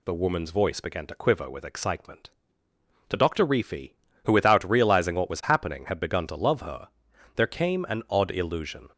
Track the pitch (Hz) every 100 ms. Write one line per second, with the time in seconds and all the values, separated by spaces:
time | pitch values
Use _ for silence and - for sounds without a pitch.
0 | - 85 90 87 82 90 95 - - 82
1 | 76 - - 98 67 69 69 - 101 85
2 | - - - _ _ _ _ _ _ _
3 | _ 104 139 - 165 135 - 73 65 _
4 | _ _ - 107 104 104 92 117 110 95
5 | 87 87 87 82 - 156 87 69 67 85
6 | 85 92 80 78 113 151 78 69 - _
7 | _ _ - - 113 - 175 185 180 110
8 | - 98 98 92 85 82 76 67 62